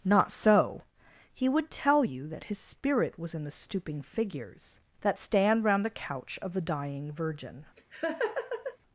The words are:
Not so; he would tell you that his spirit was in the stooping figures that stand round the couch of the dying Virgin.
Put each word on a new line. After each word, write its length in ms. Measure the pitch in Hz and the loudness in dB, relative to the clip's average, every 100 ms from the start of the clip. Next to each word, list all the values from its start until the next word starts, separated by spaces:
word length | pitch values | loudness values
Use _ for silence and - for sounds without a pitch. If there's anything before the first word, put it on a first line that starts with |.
Not 280 | 185 202 - | 4 4 4
so; 540 | - 214 208 117 - - _ _ - _ | 4 6 6 4 -4 -16 _ _ -20 _
he 160 | - 254 | -2 0
would 220 | 294 311 | 0 -2
tell 340 | - 285 294 | -2 4 4
you 280 | 220 127 147 | 4 -2 -8
that 160 | 160 | -10
his 140 | - 208 | -4 0
spirit 600 | - - - 269 160 - | 0 0 0 2 2 -2
was 160 | 165 | -8
in 80 | 160 | -6
the 80 | 143 | -6
stooping 520 | - - 190 165 147 | -8 -4 -6 -4 -8
figures 760 | - - 220 151 104 - - - _ _ | -6 -4 -4 -4 -10 -12 -16 -16 _ _
that 180 | 208 - | 0 0
stand 480 | - 202 202 226 | 2 4 4 4
round 220 | 214 202 214 | 4 2 0
the 100 | - | -6
couch 420 | - 135 - - | -8 -8 -8 -8
of 100 | 185 | -4
the 100 | 180 | -4
dying 520 | 165 147 143 139 147 | -2 -4 -4 -6 -8
Virgin. 520 | 147 160 151 131 127 151 - _ - 320 - 440 - - 466 539 - _ | -6 -6 -6 -12 -14 -18 -20 _ -6 -6 -2 -4 -4 -6 -8 -10 -14 _